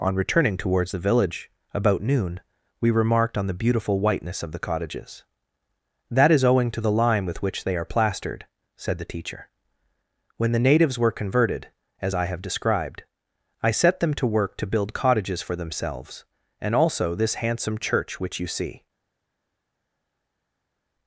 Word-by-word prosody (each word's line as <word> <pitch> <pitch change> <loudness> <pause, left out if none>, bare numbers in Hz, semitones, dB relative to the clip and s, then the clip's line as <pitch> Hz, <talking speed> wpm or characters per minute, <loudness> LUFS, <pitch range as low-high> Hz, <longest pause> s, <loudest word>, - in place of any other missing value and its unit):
On 95 0 0
returning 100 - +2
towards 95 -1 0
the 95 - -4
village, 100 -2 +1 0.2
about 100 -1 +2
noon, 105 -7 -1 0.4
we 115 - +4
remarked 115 0 +2
on 100 -1 -1
the 90 - -2
beautiful 110 -1 +1
whiteness 95 -4 -1
of 80 - -9
the 85 - -7
cottages. 80 -2 -6 0.8
"That 135 +6 +6
is 140 -5 +6
owing 125 -1 +4
to 115 - -6
the 110 -1 +1
lime 110 -3 +2
with 85 - -6
which 95 - -3
they 95 - -1
are 85 -1 -2
plastered," 110 -1 -2 0.3
said - - -4
the - - -7
teacher. 85 -1 -9 0.9
"When 115 +1 0
the 120 +1 +2
natives 140 -2 +5
were 115 -1 +4
converted, 110 +3 -1 0.3
as 95 0 -2
I 90 -1 0
have 90 0 -6
described, 95 - -2 0.6
I 115 - +4
set 175 +10 +4
them 165 -3 +1
to 135 - 0
work 105 -4 0
to 105 - -4
build 105 0 -1
cottages 105 -9 +1
for 90 - -5
themselves, 80 -7 -7 0.4
and - - -1
also 85 -1 +2
this 110 +2 -1
handsome 115 -2 -2
church - - -2
which 90 - -4
you 90 - -4
see. 85 - -5
105 Hz, 160 wpm, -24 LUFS, 90-115 Hz, 0.9 s, That